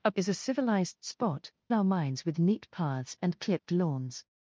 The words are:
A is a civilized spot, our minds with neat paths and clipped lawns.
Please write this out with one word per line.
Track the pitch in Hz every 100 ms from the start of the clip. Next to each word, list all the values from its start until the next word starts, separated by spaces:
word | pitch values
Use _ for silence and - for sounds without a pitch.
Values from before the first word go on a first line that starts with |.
A | 220 196
is | 185
a | 185
civilized | - 269 254 202 180 -
spot, | - - 226 139 - _ _
our | 226 190
minds | 190 143 131 170
with | 160
neat | 170 220 -
paths | - 156 131 127 -
and | 180 -
clipped | - 175 -
lawns. | 175 170 131 127 - - _